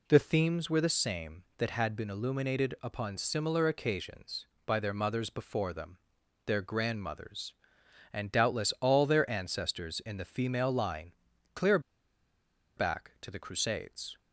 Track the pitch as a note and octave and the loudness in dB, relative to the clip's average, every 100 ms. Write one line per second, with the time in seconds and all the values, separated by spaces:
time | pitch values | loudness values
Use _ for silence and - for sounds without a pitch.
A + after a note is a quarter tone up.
0 | _ D3 - D#3+ E3 E3+ D#3+ D#3+ E3 - | _ 6 8 4 4 0 2 2 2 0
1 | B2 F2+ D#2+ E2+ - - A2+ A#2+ A2+ A2 | -2 -4 -8 -14 -20 -4 -2 0 0 0
2 | G#2 G2 B2 C3+ C3+ C3 C3+ - A#2+ - | -4 -2 -2 -2 -2 0 -2 -2 -8 -6
3 | G#2+ F#2+ - D3+ D#3 E3 D#3+ D#3 B2 F#2 | -6 -4 -4 -2 0 2 2 2 -2 -2
4 | - - - - - _ - A2 G2+ G2+ | -6 -14 -14 -14 -14 _ -2 0 0 0
5 | G#2 A2+ A2 - - A2 F#2+ E2 D#2+ F#2 | 0 0 -4 -8 -4 -4 -2 -4 -10 -14
6 | _ _ _ _ - G#2 F#2+ A2 A2+ A2 | _ _ _ _ -2 -2 -2 -2 -2 -4
7 | F2 D2 - - - _ _ _ _ - | -6 -8 -12 -10 -12 _ _ _ _ -20
8 | - G#2+ G#2 A#2 A#2+ A2+ G#2 - B2+ C#3 | -10 -6 0 4 4 2 -2 0 4 6
9 | C#3 D#3 C3 G#2+ F2+ - F2 - E2+ - | 6 4 4 -2 -4 -2 -4 -4 -8 -8
10 | A2+ G2+ F2+ - B2+ B2 C3 B2+ G2+ D#2 | -8 -8 -6 -2 -2 0 0 0 0 -4
11 | F2 _ _ _ _ - F#3 F#3+ - _ | -10 _ _ _ _ 0 4 4 0 _
12 | _ _ _ _ _ _ _ - F#2 - | _ _ _ _ _ _ _ -2 -2 -2
13 | - _ - F#2+ - F#2 - G2+ - - | -8 _ -12 -12 -8 -2 -2 -2 -6 -12
14 | - - _ | -14 -14 _